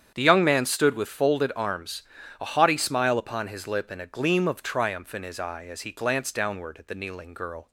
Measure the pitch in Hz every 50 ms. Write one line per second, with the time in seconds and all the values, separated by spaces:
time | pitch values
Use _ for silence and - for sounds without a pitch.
0 | _ _ _ 127 127 156 180 190 180 156 143 135 123 - - - 151 143 127 110
1 | 104 - - - 143 143 147 139 139 127 - - 110 104 95 87 85 - - -
2 | - _ - - - - - - - - - 151 160 170 156 143 - - 139 123
3 | 127 127 123 117 - - 117 113 107 98 104 98 - 104 104 104 101 - 98 90
4 | 90 87 - 117 135 160 180 180 180 170 131 - - - - 127 117 107 95 90
5 | 87 - - 104 95 90 85 - 90 87 85 85 85 87 87 - - 113 104 -
6 | 113 120 131 135 127 - - 117 104 104 101 92 85 80 78 - 87 - 95 95
7 | 98 95 92 90 85 85 87 - 92 87 85 82 78 _